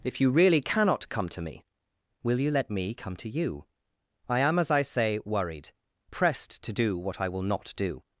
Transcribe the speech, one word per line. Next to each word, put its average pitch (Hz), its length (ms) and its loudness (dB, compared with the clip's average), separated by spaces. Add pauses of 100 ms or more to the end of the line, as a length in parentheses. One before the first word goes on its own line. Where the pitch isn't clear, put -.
If - 160 -6
you 131 120 6
really 165 300 6
cannot 202 480 0
come 92 200 -2
to - 120 -6
me, 80 220 -8 (600)
will 120 160 2
you 139 100 0
let 139 220 0
me 98 240 -2
come 92 220 -8
to - 120 -8
you? 110 360 -4 (600)
I 123 120 0
am, 151 180 2
as 170 140 2
I 143 100 4
say, 110 440 0
worried, 87 460 -4 (380)
pressed - 540 -2
to 110 100 -6
do 107 240 2
what 90 240 -4
I 95 80 0
will 92 140 -2
not 101 320 -2
do. 87 260 -2 (180)